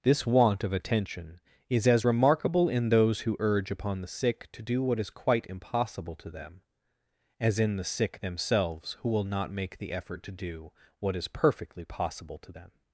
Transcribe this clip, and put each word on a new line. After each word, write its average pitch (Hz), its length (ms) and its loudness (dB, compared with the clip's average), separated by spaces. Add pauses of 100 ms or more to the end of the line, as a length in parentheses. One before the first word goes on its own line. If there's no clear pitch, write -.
This 139 220 2
want 117 380 4
of 95 100 -2
attention 92 640 -2 (300)
is 113 160 2
as 120 220 6
remarkable 147 640 4
in 120 200 0
those 113 320 6
who 110 200 -2
urge 104 280 0
upon 98 320 -4
the 90 60 -8
sick - 460 -4
to 113 100 -14
do 120 180 -2
what 123 180 0
is 104 120 -4
quite - 360 0
impossible 95 680 -6
to - 160 -12
them, 80 300 -14 (800)
as 110 180 2
in 107 160 2
the 95 100 -4
sick - 360 -4
themselves 90 800 -2
who 120 80 -4
will 107 160 0
not 98 260 -4
make 95 280 -8
the 87 140 -8
effort 92 320 -10
to 104 60 -10
do 82 400 -10 (280)
what 95 180 -2
is 85 100 -6
perfectly - 560 0
possible 82 560 -8
to - 140 -20
them. 85 220 -18 (220)